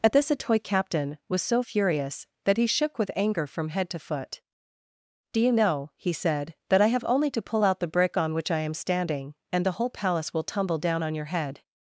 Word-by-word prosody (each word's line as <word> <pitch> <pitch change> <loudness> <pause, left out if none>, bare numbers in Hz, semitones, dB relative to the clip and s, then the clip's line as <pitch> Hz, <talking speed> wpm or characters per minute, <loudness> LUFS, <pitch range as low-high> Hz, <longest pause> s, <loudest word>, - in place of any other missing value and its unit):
At 225 +3 +6
this 285 +2 +5
a - - +5
toy 230 -5 +1
captain 165 -8 -1
was 185 -1 0
so 240 0 +2
furious 180 - 0 0.2
that 195 +1 +4
he 235 0 +4
shook 300 +4 +1
with 210 -3 0
anger 200 -6 +1
from 155 +2 -5
head 185 +1 -1
to 170 - -4
foot. 145 -3 -6 0.9
"Do 225 - +2
you 250 +1 +4
know," 160 -11 +2
he 175 - -2
said," 155 -1 -2
that 190 +1 +6
I 210 - +7
have 250 +1 0
only 280 +4 +2
to 230 - -3
pull 220 -2 0
out 190 -1 +3
the 175 - 0
brick 180 +2 +2
on 160 0 +1
which 160 +1 -2
I 160 -1 +1
am 155 0 -3
standing, 155 -5 -2 0.2
and 180 0 +1
the 190 - +2
whole 240 +6 -2
palace 175 -7 -2
will 160 - +1
tumble 185 -4 -1
down 165 0 0
on 155 0 -2
your 150 -1 -5
head 155 -5 -3
180 Hz, 235 wpm, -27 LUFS, 155-215 Hz, 0.9 s, I